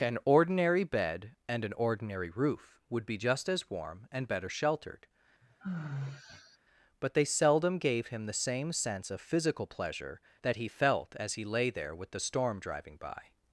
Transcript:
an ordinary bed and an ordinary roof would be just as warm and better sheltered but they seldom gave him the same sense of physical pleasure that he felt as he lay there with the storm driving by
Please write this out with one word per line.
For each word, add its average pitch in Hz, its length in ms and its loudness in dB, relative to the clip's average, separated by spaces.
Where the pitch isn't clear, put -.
an 120 240 0
ordinary 170 580 6
bed 95 520 -2
and 117 160 -2
an 104 100 -4
ordinary 107 580 0
roof 131 480 -2
would 117 160 -2
be 107 140 -4
just 123 280 2
as 185 220 -2
warm 87 420 -8
and 131 160 -4
better 92 220 -2
sheltered - 560 -2
but - 160 -4
they 151 80 6
seldom 160 560 4
gave 120 300 2
him 110 180 -6
the 104 60 -4
same 135 400 -2
sense 98 380 -4
of 95 100 -6
physical 156 440 0
pleasure 73 540 -6
that 123 160 0
he 113 120 -4
felt 131 480 2
as 107 180 -4
he 110 100 -6
lay 117 240 2
there 78 260 -4
with 90 180 -10
the 101 60 -6
storm 120 420 -2
driving 76 360 -8
by - 280 -10